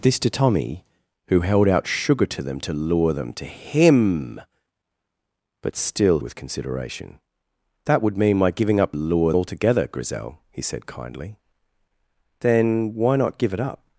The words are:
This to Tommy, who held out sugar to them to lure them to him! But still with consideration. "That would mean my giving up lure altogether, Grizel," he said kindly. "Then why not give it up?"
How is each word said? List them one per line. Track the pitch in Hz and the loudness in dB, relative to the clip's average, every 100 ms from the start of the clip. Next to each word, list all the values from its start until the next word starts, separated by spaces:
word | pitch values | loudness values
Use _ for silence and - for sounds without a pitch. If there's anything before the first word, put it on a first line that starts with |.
This | 135 - | 2 2
to | 117 | -2
Tommy, | - 135 95 58 82 _ _ _ _ _ | 0 2 2 -2 -10 _ _ _ _ _
who | 92 | 0
held | 87 101 98 | 2 2 4
out | 90 | 2
sugar | - - - 139 | 0 -4 0 0
to | - - | 0 -2
them | 67 67 | -8 -8
to | - | -6
lure | 76 80 85 82 | -6 0 2 2
them | 71 60 | -2 -8
to | - | -10
him! | 65 - - 147 170 135 107 82 62 53 - _ _ _ _ _ _ _ _ _ _ _ | -14 -16 -4 4 6 6 4 0 -4 -14 -20 _ _ _ _ _ _ _ _ _ _ _
But | - | -8
still | - - - 101 78 | -6 -8 2 2 2
with | 60 | -2
consideration. | - 67 - 65 65 62 - 50 50 _ _ _ _ _ _ | -12 -12 -10 -8 -8 -8 -12 -16 -20 _ _ _ _ _ _
"That | - 147 | -2 0
would | 110 98 | 0 2
mean | 104 98 | 2 4
my | 92 | 2
giving | 87 107 104 | 2 0 2
up | 95 | 0
lure | 76 78 85 82 | -2 0 2 2
altogether, | 90 90 80 107 120 | 2 -2 -2 0 2
Grizel," | 71 65 60 55 57 73 _ | -2 -6 -8 -8 -10 -16 _
he | - | -12
said | - 60 - | -8 -10 -12
kindly. | - 62 62 85 107 _ _ _ _ _ _ _ _ _ _ | -14 -14 -12 -14 -16 _ _ _ _ _ _ _ _ _ _
"Then | 123 117 113 113 110 | 2 4 4 0 -2
why | 110 117 135 | 0 2 2
not | 117 - | 0 0
give | 113 | -2
it | 98 | -2
up?" | 127 - _ | -6 -8 _